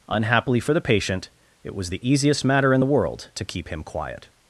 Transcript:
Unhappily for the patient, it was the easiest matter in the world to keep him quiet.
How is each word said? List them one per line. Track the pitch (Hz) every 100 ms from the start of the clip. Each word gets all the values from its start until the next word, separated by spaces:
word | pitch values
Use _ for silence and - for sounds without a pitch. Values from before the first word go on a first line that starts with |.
| -
Unhappily | 104 110 117 135 123
for | 123
the | 156
patient, | - 104 - 92 - _ _ _
it | -
was | - 90
the | 95 123
easiest | 139 143 143
matter | 131 139 135
in | 131
the | 131
world | 143 80 60 -
to | -
keep | - 92 82
him | 80
quiet. | 76 80 69 60 - _